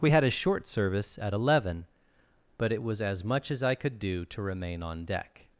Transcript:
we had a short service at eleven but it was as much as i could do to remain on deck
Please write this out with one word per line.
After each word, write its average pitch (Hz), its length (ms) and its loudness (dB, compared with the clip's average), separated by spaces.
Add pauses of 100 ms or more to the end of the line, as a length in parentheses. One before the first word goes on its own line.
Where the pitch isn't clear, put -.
we 156 80 6
had 151 140 8
a 127 60 6
short 185 360 0
service 101 540 0
at 104 140 -2
eleven 104 540 0 (720)
but 113 120 2
it 110 120 0
was 110 180 -2
as 98 220 -2
much 127 260 -2
as 135 140 -2
i 131 100 2
could 123 240 -4
do 92 280 -2
to - 180 -8
remain 87 400 -4
on 82 220 -6
deck 87 420 -6 (140)